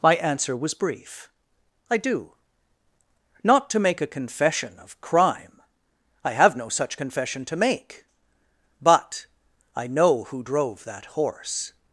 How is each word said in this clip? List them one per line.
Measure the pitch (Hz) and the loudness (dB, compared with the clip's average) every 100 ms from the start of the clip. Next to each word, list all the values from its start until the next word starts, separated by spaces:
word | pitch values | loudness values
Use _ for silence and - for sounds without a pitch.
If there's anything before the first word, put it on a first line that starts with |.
My | 160 | 4
answer | 170 160 139 - 123 | 4 0 -2 -4 -4
was | 151 | -6
brief: | - 185 104 - - - _ _ _ _ _ _ | -4 -4 -4 -12 -20 -20 _ _ _ _ _ _
"I | 233 | -2
do. | 262 185 82 _ _ _ _ _ _ _ _ _ _ _ | 0 -2 -4 _ _ _ _ _ _ _ _ _ _ _
Not | 208 269 269 | 4 4 4
to | 220 | 0
make | 190 170 | 0 0
a | 147 | -4
confession | 139 123 - 151 - 117 92 | -6 -8 0 0 0 -8 -14
of | - - | -20 -20
crime. | - 165 180 - - _ _ _ _ _ _ _ | 0 4 4 0 -14 _ _ _ _ _ _ _
I | 135 | -6
have | 117 190 | 4 4
no | 123 113 | 4 -8
such | - 139 | -6 -6
confession | - 139 139 123 135 131 | -6 -6 -6 -6 -8 -8
to | 160 | -2
make. | 240 - _ - _ _ _ _ _ _ _ _ | 0 -2 _ -20 _ _ _ _ _ _ _ _
But | 156 170 - - - _ _ _ _ | 4 4 2 -18 -18 _ _ _ _
I | - 123 | -10 -6
know | 139 175 127 | 2 2 2
who | 101 131 | -4 -12
drove | 117 143 135 95 | -4 -4 -4 -6
that | - 101 | -14 -16
horse. | - - 139 - - - - _ _ | -10 -4 -4 -4 -10 -10 -10 _ _